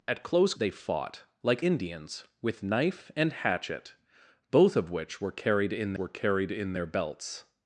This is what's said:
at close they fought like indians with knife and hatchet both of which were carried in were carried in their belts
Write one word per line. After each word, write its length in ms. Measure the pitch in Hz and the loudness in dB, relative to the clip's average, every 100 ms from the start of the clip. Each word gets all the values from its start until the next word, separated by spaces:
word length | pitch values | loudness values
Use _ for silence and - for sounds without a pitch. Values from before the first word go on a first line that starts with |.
| - | -4
at 160 | 123 | -6
close 300 | - 175 190 143 | 2 4 4 4
they 140 | 104 | -2
fought 540 | - - 80 65 - - _ | -2 -4 -2 -4 -12 -20 _
like 200 | 120 123 | 0 2
indians 600 | 175 165 87 85 76 - - _ | 2 0 -2 -8 -12 -14 -16 _
with 220 | 113 - | -4 -2
knife 480 | 98 110 165 - - - | 0 2 0 -2 -10 -2
and 160 | 160 | -2
hatchet 640 | - 117 90 - 69 - - _ _ - _ _ | 0 0 0 -4 -10 -10 -20 _ _ -20 _ _
both 260 | 139 190 127 | 6 6 4
of 140 | 82 | 0
which 300 | 85 78 - | -6 -6 -6
were 100 | 95 | -6
carried 420 | - 117 104 101 | -2 0 2 2
in 220 | 104 104 95 | 0 -2 -2
were 100 | 90 | -6
carried 440 | - 107 98 95 | -2 0 2 0
in 220 | 104 95 | -4 -4
their 120 | 92 85 | -4 -2
belts 580 | 98 78 - - - - _ | -4 -4 -8 -12 -14 -18 _